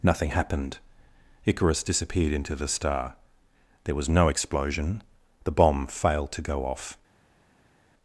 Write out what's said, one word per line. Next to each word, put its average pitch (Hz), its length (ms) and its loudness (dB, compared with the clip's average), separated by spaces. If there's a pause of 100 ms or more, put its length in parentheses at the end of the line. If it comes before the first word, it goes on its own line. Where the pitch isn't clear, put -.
Nothing 82 280 2
happened. 71 480 -2 (640)
Icarus 87 380 2
disappeared 85 500 -2
into 71 220 -4
the 71 120 -6
star. 69 500 -4 (680)
There 71 120 -2
was 73 140 -2
no 82 200 6
explosion. 73 760 -2 (400)
The - 80 -2
bomb 73 360 4
failed 76 460 -2
to - 80 -8
go 71 240 -4
off. - 320 -8 (1080)